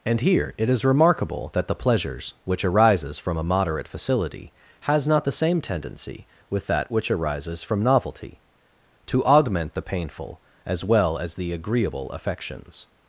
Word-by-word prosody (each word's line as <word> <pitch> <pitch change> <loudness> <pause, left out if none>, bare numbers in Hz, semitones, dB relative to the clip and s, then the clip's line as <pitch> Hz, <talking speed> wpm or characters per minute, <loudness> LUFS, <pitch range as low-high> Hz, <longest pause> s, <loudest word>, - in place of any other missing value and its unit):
And 115 0 +1
here 185 +7 +2
it 110 +2 0
is 130 -3 +2
remarkable 155 +6 +3
that - - -1
the - - -1
pleasures, - - -1
which 95 +1 -2
arises 95 -6 +4
from 90 -3 -3
a 80 - -3
moderate 90 -2 0
facility, - - -3 0.3
has 145 0 +1
not 155 -1 +3
the 140 - 0
same 165 +4 +2
tendency 85 - -8 0.2
with 100 -1 -3
that - - 0
which 110 -2 0
arises 80 0 -2
from 105 -2 -1
novelty, 130 +2 0 0.7
to 130 - +1
augment 125 - +4
the - - -4
painful, 85 -6 -7 0.2
as 90 0 -3
well 100 -6 +3
as 85 -1 -5
the 90 -1 -5
agreeable 85 - -2
affections. - - -8
100 Hz, 160 wpm, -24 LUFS, 85-130 Hz, 0.7 s, arises